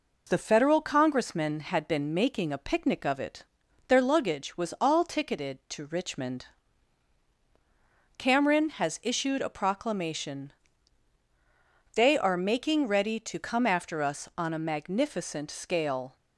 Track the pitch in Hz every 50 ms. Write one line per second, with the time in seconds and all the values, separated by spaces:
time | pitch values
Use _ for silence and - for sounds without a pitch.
0 | _ _ _ _ _ - 185 170 - - 220 220 262 285 311 311 302 - 277 294
1 | 302 320 285 254 220 - - 175 156 151 151 156 143 - 185 165 151 - 165 143
2 | 143 147 156 175 226 269 - - 180 151 143 139 _ - - 339 - 277 185 -
3 | - 147 139 135 117 - - - - _ _ _ _ _ _ _ _ - 254 262
4 | 254 254 294 330 262 190 151 139 - - - - 175 170 - _ 233 269 302 330
5 | 339 - - 302 302 - 226 156 143 139 135 - _ _ - - 147 143 160 180
6 | 175 - - - 131 127 127 123 - - _ _ _ _ _ _ _ _ _ _
7 | _ _ _ _ _ _ _ _ _ _ _ _ _ _ _ _ _ _ _ _
8 | _ _ _ - - 254 254 285 285 294 294 302 311 311 - - 185 160 - -
9 | - 240 240 - - 269 269 269 233 - - - 208 190 202 - - 233 214 196
10 | 170 160 156 - - 151 139 139 139 139 - _ _ _ _ _ _ _ _ _
11 | _ _ _ _ _ _ _ _ _ _ _ _ _ _ _ _ _ _ - 214
12 | 226 277 302 - - 190 180 175 180 202 226 262 - 311 311 302 285 208 202 202
13 | 202 220 220 220 _ - - - - - - 233 247 220 185 175 - - 175 156
14 | 147 143 143 - - - _ - 170 165 160 160 160 165 156 151 - - 180 220
15 | 294 294 - 180 - - - 147 147 - - - - - 180 165 156 143 135 131
16 | 127 131 _ _ _ _ _